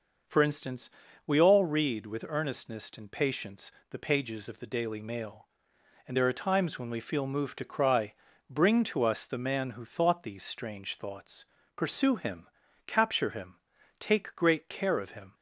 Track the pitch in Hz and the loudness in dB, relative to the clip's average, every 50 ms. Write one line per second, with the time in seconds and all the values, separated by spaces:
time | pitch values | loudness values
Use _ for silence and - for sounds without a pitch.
0 | _ _ _ _ _ _ - 156 147 151 143 - - 135 127 123 - - - - | _ _ _ _ _ _ 4 4 4 4 2 -2 -6 -6 -6 -8 -10 -14 -14 -20
1 | - - - - _ - 147 147 165 185 202 202 190 156 147 156 156 139 117 110 | -20 -20 -20 -14 _ 2 6 8 10 10 10 8 6 4 2 0 2 0 -2 -4
2 | 101 107 107 113 - - 156 147 156 143 120 - - - 113 107 - - - - | -6 -6 -6 -6 -6 -4 -4 -2 -2 -2 -4 -6 -8 -8 -8 -8 -8 -8 -10 -12
3 | 107 104 - - 147 135 127 - - 101 98 - - - _ - _ _ - - | -14 -14 -2 0 0 0 0 -4 -8 -10 -12 -12 -12 -14 _ -16 _ _ -12 -12
4 | - - 147 139 131 113 110 110 101 - 107 - 123 107 127 120 117 113 110 107 | -2 0 0 0 0 -6 -8 -8 -8 -10 -10 -12 -10 -6 -4 -4 -4 -4 -6 -8
5 | 107 110 120 117 110 104 101 101 - _ _ _ _ _ _ _ _ _ _ - | -8 -6 -6 -6 -6 -8 -12 -18 -20 _ _ _ _ _ _ _ _ _ _ -20
6 | _ - 127 131 127 127 127 - - 190 190 196 185 160 - - 127 117 117 117 | _ -4 0 2 2 2 2 0 -2 2 2 2 2 0 -4 -8 -8 -6 -6 -6
7 | - - 151 147 135 135 135 143 143 127 - - 127 - - - 139 135 131 120 | -6 -4 -4 -2 -2 -2 -2 -4 -4 -4 -6 -10 -10 -8 0 2 4 4 4 4
8 | 107 101 _ _ _ _ _ _ _ _ 127 143 165 202 226 233 226 - - 147 | 2 -2 _ _ _ _ _ _ _ _ 2 4 4 6 6 4 2 0 0 2
9 | 120 113 107 - - - - 123 123 131 135 135 131 131 104 120 117 - - - | 2 2 2 0 -2 -4 -4 -4 -2 -2 -2 -2 -2 -4 -6 -10 -14 -10 -2 2
10 | 170 175 175 180 - 113 98 95 - - - - 127 110 104 98 98 - - _ | 4 4 2 2 -4 -12 -10 -8 -8 -8 -8 -6 -8 -8 -8 -8 -8 -10 -8 _
11 | - 101 98 98 - - - - - _ _ _ _ _ _ - 165 - - - | -8 -8 -8 -10 -12 -14 -14 -14 -14 _ _ _ _ _ _ -4 -2 0 2 2
12 | - 269 254 185 - 110 92 85 85 _ _ _ _ _ _ _ _ - - 220 | 4 2 2 2 -2 -6 -6 -6 -14 _ _ _ _ _ _ _ _ 0 2 2
13 | 220 220 - - - 104 - 110 92 90 92 _ _ _ _ _ _ _ _ _ | 2 2 0 -2 -2 -2 -4 -6 -10 -10 -16 _ _ _ _ _ _ _ _ _
14 | - - 214 208 208 - - - 170 165 160 156 _ _ - - 196 196 170 113 | 0 0 0 0 0 -8 -6 2 2 2 2 2 _ _ -8 -4 0 0 0 0
15 | 98 - - 113 98 95 _ _ | -2 -6 -12 -16 -18 -18 _ _